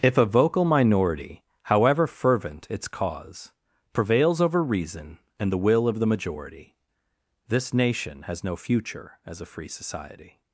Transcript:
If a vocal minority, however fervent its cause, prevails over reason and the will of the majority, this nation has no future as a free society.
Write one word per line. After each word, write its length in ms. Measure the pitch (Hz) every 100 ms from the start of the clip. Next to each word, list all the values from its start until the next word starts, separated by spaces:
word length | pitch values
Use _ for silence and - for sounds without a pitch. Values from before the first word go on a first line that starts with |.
If 160 | 127 131
a 80 |
vocal 400 | 107 117 160 185
minority, 760 | 175 147 120 101 92 76 71 - _ _
however 440 | - 107 123 147 160
fervent 580 | - 127 120 85 76 -
its 160 | 101 -
cause, 640 | - 95 76 80 85 - _ _ _ _
prevails 480 | - 101 117 156 165
over 220 | 170 175
reason 560 | 151 101 78 82 76 87 _ _
and 120 | 98
the 80 | 92
will 280 | 101 113 117
of 120 | 110
the 80 | 110
majority, 680 | 107 90 76 71 78 - _ _ _ _ _ _ _ _
this 220 | 120 127
nation 520 | 123 123 113 - 71
has 200 | 78 85
no 140 | 92 85
future 640 | - 120 107 - - - -
as 160 | 87
a 40 | 85
free 220 | - 80
society. 720 | - - 80 73 - - _ _